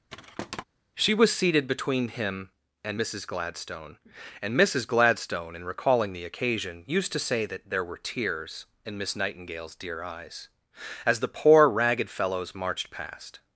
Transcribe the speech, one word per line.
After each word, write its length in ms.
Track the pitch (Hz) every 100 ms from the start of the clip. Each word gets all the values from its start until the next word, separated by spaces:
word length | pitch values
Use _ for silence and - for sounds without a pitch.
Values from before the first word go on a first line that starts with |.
| _ - - - - - - _ _
She 180 | - -
was 200 | 214 214
seated 340 | - 180 151 131
between 400 | 131 - 131 120
him 440 | - 101 95 95 _ _ _
and 180 | 107 104
Missus 260 | 110 101
Gladstone, 720 | - 92 85 85 - 85 76 - - - - -
and 140 | 104 127
Missus 280 | 196 135
Gladstone, 720 | - 117 117 107 - 90 85 85
in 80 |
recalling 480 | 90 - 143 123 104
the 140 | 90 85
occasion, 580 | - 123 113 92 85 87
used 260 | 175 185
to 60 | 151
say 280 | - 120 104
that 240 | 92 98
"there 140 | 98
were 120 | 87 82
tears 720 | - 131 104 80 78 - - _
in 140 | 113 101
Miss 180 | 98 104
Nightingale's 580 | 98 82 90 82 82
dear 280 | - 90 82
eyes 480 | 87 85 76 - - _ _ - - - 120
as 140 | 117
the 80 | 123
poor 420 | - 151 156 147
ragged 400 | 107 117 120 110
fellows 440 | - 95 92 87
marched 360 | 95 92 87 -
past." 500 | - 78 - - - _